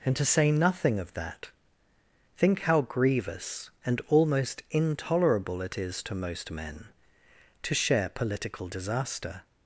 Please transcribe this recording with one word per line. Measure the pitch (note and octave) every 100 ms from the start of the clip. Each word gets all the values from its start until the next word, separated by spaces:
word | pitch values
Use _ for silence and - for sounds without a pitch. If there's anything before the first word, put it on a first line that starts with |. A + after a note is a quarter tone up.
And | C3+
to | C3
say | C#3+ - D3+
nothing | D3+ F3 F3+ C#3+ G#2
of | E2+
that, | - E2 - - _ _ _ _ _ _ _ _ -
think | F#3 F#3+
how | - D#3+
grievous | B2 B2+ C3 C3 F2+ F2+ - - - _
and | - A#2+ -
almost | D#3 D#3+ C#3 C3 - _
intolerable | D#3 D#3+ D3+ - E3+ F3 G#2+ F#2 F2+
it | F#2 -
is | F#2 -
to | -
most | F#2+ F2+ E2 -
men | D#2+ D#2 D2+ - _ _ _ _ _ _ _
to | -
share | D3+ - B2 F#2
political | - A2+ G2+ G#2+ - F2
disaster. | F#2 F#2 A#2+ C3 - E2+ F#2 _ _